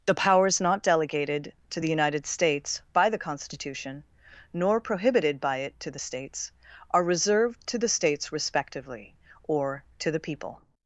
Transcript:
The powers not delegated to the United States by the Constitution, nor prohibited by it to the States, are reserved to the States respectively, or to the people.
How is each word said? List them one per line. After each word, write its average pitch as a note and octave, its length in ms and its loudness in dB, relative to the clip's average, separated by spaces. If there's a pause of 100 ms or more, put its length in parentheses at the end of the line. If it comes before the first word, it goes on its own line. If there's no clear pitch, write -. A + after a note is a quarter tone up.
The F#3+ 80 4
powers F#3+ 440 4
not F#3+ 220 2
delegated D3 720 0 (160)
to - 100 -6
the D#3+ 120 -2
United D3+ 360 0
States - 560 0 (120)
by F#3+ 160 4
the A3 80 -2
Constitution, C#3+ 840 -10 (500)
nor G3 260 2
prohibited F#3+ 600 0
by C3+ 180 -2
it C3+ 240 -8
to D#3+ 80 -8
the C#3 100 -12
States, - 540 -10 (400)
are F3+ 120 4
reserved G#3 680 2
to A#3+ 100 -4
the A3 100 0
States - 420 0
respectively, C#3 840 -6 (300)
or C#3 380 -2 (160)
to E3 120 -2
the D#3 80 -2
people. - 420 -8 (240)